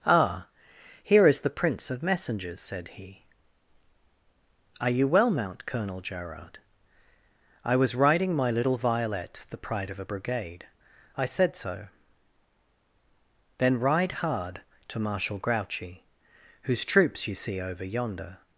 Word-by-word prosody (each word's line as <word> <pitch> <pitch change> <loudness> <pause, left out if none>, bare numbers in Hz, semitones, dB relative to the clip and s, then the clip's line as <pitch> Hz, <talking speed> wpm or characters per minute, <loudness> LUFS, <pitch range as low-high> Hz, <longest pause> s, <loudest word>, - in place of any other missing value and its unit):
"Ah! - - +4 0.6
here 210 -1 +8
is 140 0 +5
the 145 - 0
prince 155 +2 -1
of 130 -1 -5
messengers," 115 - -2
said 90 -3 -8
he. 95 0 -18 1.5
"Are 120 - +1
you 130 +2 +3
well 195 - +6
mount, 105 - -3
Colonel 100 -6 -5
Gerard?" 85 -4 -10 1.0
I 120 - +2
was 130 -2 +3
riding 160 +7 +4
my 130 -4 +1
little 125 +3 +1
Violette, 115 -6 -2
the - - -10
pride 95 -1 -5
of 95 +1 -10
a 95 - -7
brigade. 100 -3 -6 0.5
I - - 0
said - - +1
so. - - -7 1.7
"Then 130 -1 +3
ride 155 +9 +2
hard 90 - -3 0.3
to - - -8
Marshal 105 -1 -3
Grouchy, 95 -5 -4 0.6
whose 125 -3 0
troops 190 -11 +4
you 100 - -5
see 95 0 -3
over 95 0 -7
yonder. 110 +1 -6
115 Hz, 130 wpm, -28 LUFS, 95-135 Hz, 1.7 s, here